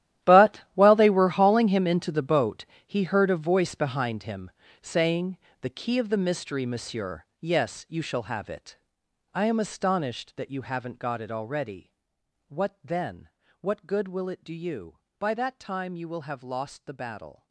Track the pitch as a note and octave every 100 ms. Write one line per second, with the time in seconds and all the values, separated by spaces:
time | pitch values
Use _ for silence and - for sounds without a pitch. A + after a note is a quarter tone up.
0 | _ _ - F#3 G#3 - - - G3+ G#3+
1 | G#3+ F#3+ F#3 F3 G3 A3+ A3+ G3 F3+ F3
2 | - D3+ C3+ D#3 A2+ - - - _ G3+
3 | F3+ G3 F#3+ F3+ D#3 F#3+ - - C#3+ C3+
4 | B2 A2 - G2 F#2 _ _ _ - F3
5 | E3 E3+ F#3 F#3 _ _ C3 - - B3
6 | A3 G#3 F3+ F3 - C#3 B2 A#2+ - A#2
7 | F#2+ D#2+ _ _ D#3+ E3 A2+ - - D#3+
8 | D3 C3 A2+ A2 F#2+ D2+ - - _ _
9 | _ _ _ F3+ A3 A3 G#3 - F#3+ F#3
10 | C#3 A2+ - - B2+ C3+ A#2+ B2+ B2 -
11 | B2 A#2 G#2+ A2 A2 D3 B2+ F#2 _ _
12 | _ _ _ _ _ D3 G3+ _ B2+ F3
13 | C#3+ F2 E2+ _ _ _ F3+ G#3 D3+ G3+
14 | F#3+ F#3 F#3 F3+ - E3 E3+ B2+ E2 _
15 | _ _ G#3 A3 B3+ _ - F#3+ F#3 E3+
16 | E3 E3 C#3 C3+ B2+ B2+ C#3 - - C3
17 | B2 G#2 D#2+ - _